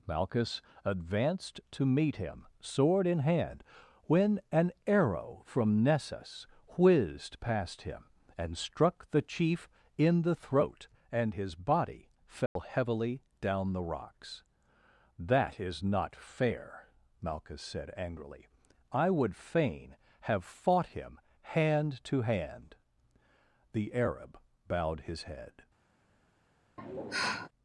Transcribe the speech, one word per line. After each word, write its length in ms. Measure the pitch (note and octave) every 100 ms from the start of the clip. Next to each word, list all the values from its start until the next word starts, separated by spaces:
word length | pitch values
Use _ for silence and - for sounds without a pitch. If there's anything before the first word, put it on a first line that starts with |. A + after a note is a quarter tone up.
| -
Malchus 540 | D#2 F#2+ A#2 A#2 - _ -
advanced 760 | G2 F#2+ E2 G#2 C#3 F#3 - - _
to 140 | -
meet 320 | C3+ C3 D#3 -
him, 300 | E2 - - _
sword 480 | - - D3 F#3+ F3
in 120 | F3
hand, 440 | C#3 E3+ D2+ - - - - _
when 380 | - E3 G#3 G#3 _
an 200 | D#3+ F3 - -
arrow 540 | G3+ C#3 D2+ - -
from 380 | - C3 G#2+ G#2+
Nessus 640 | B2 D3+ - - - - - - - -
whizzed 640 | F#3 E3+ F2+ C#2+ - -
past 440 | A#2 A2 - -
him 220 | - - - _ _ -
and 200 | E2+ E2+
struck 520 | - - D#3+ - -
the 100 | D3+
chief 480 | - - E3 E3+ - _ _ -
in 260 | D#3 F3
the 120 | E3+
throat, 520 | E3 - C3+ - - - _ _
and 240 | A#2 A2+
his 220 | G#2+ G2
body 540 | E2+ F2+ E3 C#3+ - - _ _
fell 340 | - B2+ -
heavily 600 | - - A#2+ A2+ A#2 C3 _ _
down 320 | G2+ G2 F#2+
the 100 | F#2
rocks. 600 | E2+ D2 - _ - - _ _ _ _ _ _ _ -
"That 400 | E2+ B2+ G2 -
is 240 | F#2 F2+
not 320 | G2 G2 D#2
fair," 760 | - - - B2 G2 - - - _ _ _
Malchus 420 | E2+ D#2 - C#2+
said 300 | - E2 D2 -
angrily. 500 | F2+ E2 C#2+ C2 - _ _ _ _
"I 180 | B2+ F3
would 240 | F3 A#2
fain 640 | F2 - E3 C#3 C#2 C2+ - _ _
have 220 | - G#2
fought 420 | - - - F3+ -
him 320 | - B1 - _ _
hand 600 | - E3 D#3 D3+ D3+ C3
to 180 | - C3+
hand." 540 | A2+ G2+ C#2+ - C2+ - _ _ _ _ _ _ _ _ _
The 200 | A2 G#2
Arab 460 | B2 A2+ C2+ - - _ _ _
bowed 320 | F2 D#2+ D#2+
his 240 | - E2
head. 400 | - C#2 A#1+ _ _ _ _ _ _ _ _ _ _ _ _ - F2+ - - - - - - _